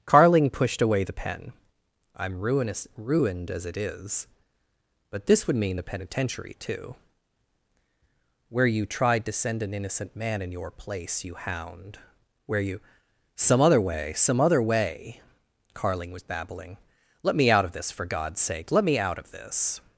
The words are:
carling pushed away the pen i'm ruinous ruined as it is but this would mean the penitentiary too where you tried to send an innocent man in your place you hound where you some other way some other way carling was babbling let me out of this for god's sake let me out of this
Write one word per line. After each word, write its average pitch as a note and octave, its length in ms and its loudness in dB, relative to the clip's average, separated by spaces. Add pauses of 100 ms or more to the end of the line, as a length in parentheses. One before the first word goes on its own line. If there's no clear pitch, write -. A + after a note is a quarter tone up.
carling D#3+ 440 8
pushed - 320 -2
away G#2+ 220 2
the G2 100 -6
pen F2 400 -10 (600)
i'm F#2 240 -8
ruinous A2+ 480 -2 (100)
ruined G#2+ 520 -2
as F2+ 160 -6
it F2 120 -8
is F#2 500 -6 (840)
but G2+ 160 -10
this G#3+ 220 6
would D#3 80 2
mean G2 220 0
the F2 80 -4
penitentiary G2+ 760 -6
too - 360 -8 (1500)
where B2 180 2
you G#2+ 180 2
tried A#2+ 400 0
to A2 60 -4
send A2+ 300 -2
an G2 120 -4
innocent G2+ 420 -6
man G#2+ 260 -4
in F2+ 100 -6
your F2 200 -8
place - 520 -6
you F2+ 120 -10
hound F2 640 -10 (460)
where G#2+ 160 0
you G2 200 -4 (540)
some - 260 6
other D3+ 180 8
way D#2+ 340 -2
some B2+ 280 4
other D#3 200 4
way A2 600 -2 (520)
carling F2+ 380 -4
was F2+ 120 -12
babbling F2 540 -10 (460)
let F3+ 120 2
me C3 160 6
out G2+ 140 6
of F2 80 -8
this D2+ 180 -6
for - 140 -8
god's E2 360 -4
sake E2 300 -2
let G3 120 4
me D#3 140 2
out F#2 220 -2
of - 120 -18
this - 500 -4 (160)